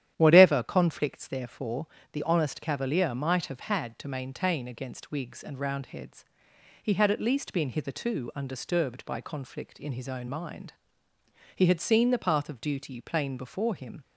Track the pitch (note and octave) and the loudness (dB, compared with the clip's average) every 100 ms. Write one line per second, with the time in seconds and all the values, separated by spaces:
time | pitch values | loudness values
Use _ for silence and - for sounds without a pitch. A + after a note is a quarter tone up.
0 | _ - D#3+ F3 F#3 C3+ - F3 F3 - | _ 4 10 12 10 8 0 2 2 0
1 | C#3+ - - C3 A#2+ - B2 B2 D#3+ - | -4 -4 -8 -8 -8 -6 -4 -4 -6 -16
2 | _ D3+ - E3+ D3+ - - C3+ C3 E3 | _ -8 0 0 0 -4 -6 -2 0 0
3 | E3 B2 D3+ F3+ - C3 - G3 A#2+ - | 0 0 0 0 -2 -12 -4 -4 -4 -10
4 | C#3+ C3 C3 C3 F#3 D#3+ B2 A#2+ B2+ B2 | -8 -6 -8 -4 -2 -2 -6 -8 -10 -10
5 | - D3 B2 B2 - C3 C#3 C#3 C3+ C#3 | -8 -6 -6 -10 -12 -6 -4 -4 -8 -10
6 | C3 - _ _ _ _ - - - F#3 | -12 -16 _ _ _ _ -20 -8 -4 2
7 | G#3 G#3 G#3+ C#4 - F#3 C#3 D3+ C#3 - | 2 2 0 -2 -2 -2 -2 -4 -6 -6
8 | A#3 G3 A#2+ C#3+ C#3 C3 - F3 C#3 A2+ | -4 -4 -6 -6 -6 -8 -2 0 0 -4
9 | - C3 - D3 C3 - - - D3 B2 | -8 -8 -6 -8 -8 -10 -12 -10 -8 -6
10 | B2+ C3 B2 C#3+ F3 - - _ _ _ | -6 -8 -6 -8 -8 -12 -14 _ _ _
11 | _ _ _ _ - - F3+ F3 - A3+ | _ _ _ _ -20 2 4 4 2 4
12 | A#3+ B3 - D#3 C#3 C3 D3+ C#3 - B2 | 4 2 2 0 0 -6 -4 -4 -6 -12
13 | - D#3+ C#3 C3 B2+ - A3+ F3 B2+ - | -4 -2 -2 -6 -8 -4 -4 -4 -10 -14
14 | - | -18